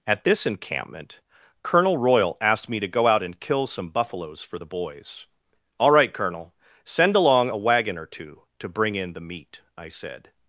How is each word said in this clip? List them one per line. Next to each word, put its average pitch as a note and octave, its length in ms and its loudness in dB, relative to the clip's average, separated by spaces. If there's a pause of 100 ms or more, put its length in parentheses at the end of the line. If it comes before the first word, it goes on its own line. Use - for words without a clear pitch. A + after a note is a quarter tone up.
At G#2 180 -2
this G3 240 0
encampment - 720 -10 (420)
Colonel F3+ 340 2
Royal A#2+ 440 4
asked A2 280 0
me A#2 100 -4
to G2+ 80 -2
go A#2 220 2
out G#2+ 140 4
and F2 180 -10
kill C3+ 260 -2
some F2+ 220 -10
buffaloes E2+ 540 -6
for - 180 -12
the E2 80 -12
boys. E2+ 580 -10 (540)
"All C3 120 6
right, C#3+ 220 6
Colonel, F2 400 -6 (320)
send G3 320 2
along C3 320 6
a A2 100 -4
wagon G#2+ 400 0
or D#2+ 100 -12
two D2 360 -16 (160)
to - 80 -10
bring G#2 300 -2
in F2+ 160 -6
the E2+ 80 -14
meat," E2+ 400 -16 (160)
I E2 100 -16
said. D2 460 -16 (160)